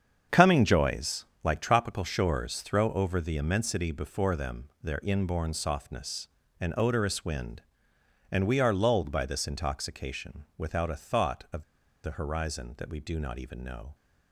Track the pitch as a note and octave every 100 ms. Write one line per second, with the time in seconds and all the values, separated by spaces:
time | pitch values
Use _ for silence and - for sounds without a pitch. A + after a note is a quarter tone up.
0 | _ _ _ - F#3 E3 G#2 F2 C#2 A#1
1 | C#2+ - - _ E2 D#2 - A#2+ - -
2 | F2+ - F#2 C#2 A#1+ - - G2+ A2 F#2
3 | F#2+ F2+ E2 D#2 D2+ G2 - F2+ E2+ C#2+
4 | D2+ - F#2+ E2 C2 A#1 C2 _ E2 D2
5 | G2 G2 F#2 F2 E2 D#2+ - D2 - B1
6 | - - - _ _ _ F2 - A#2 A#2+
7 | G2+ - - D2 A#1 G1+ _ _ _ _
8 | _ _ _ F#2+ G2 C3 B2 F#2+ A2+ A2
9 | D2+ D2 C2+ C2+ - C#2 C#2+ C#2 - -
10 | C2+ - - D2 - - D#2+ E2+ E2+ D2+
11 | - A#2+ D#2+ C2+ - D#2+ - _ _ _
12 | D#2 D2 D2 D#2+ D#2+ D2 A#1+ C#2 - D#2
13 | D2 E2 C#2 A#1+ B1+ B1 B1+ A#1 A#1+ -
14 | _ _ _